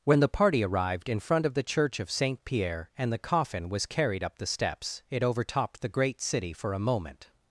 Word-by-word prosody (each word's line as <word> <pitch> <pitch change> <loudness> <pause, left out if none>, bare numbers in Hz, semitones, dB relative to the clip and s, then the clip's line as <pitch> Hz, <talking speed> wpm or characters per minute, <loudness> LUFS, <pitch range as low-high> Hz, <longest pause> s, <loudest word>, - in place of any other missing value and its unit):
When 145 -1 +7
the 145 - +7
party 200 - +4
arrived 90 -1 -1
in 110 -3 0
front 160 - +2
of 150 - +1
the 140 - +1
Church 145 -4 +1
of 105 -5 -5
Saint 130 +5 0
Pierre, 90 -9 -3
and 125 -3 -1
the 115 - -3
coffin 145 - 0
was 100 +1 -1
carried 130 - 0
up 85 - -6
the - - -6
steps, - - -2
it 125 - -1
overtopped 120 -2 0
the - - -5
great 135 -2 +1
city 85 -2 -1
for 100 +5 -4
a 95 - -3
moment. 100 - -2
120 Hz, 225 wpm, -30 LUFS, 95-140 Hz, -, When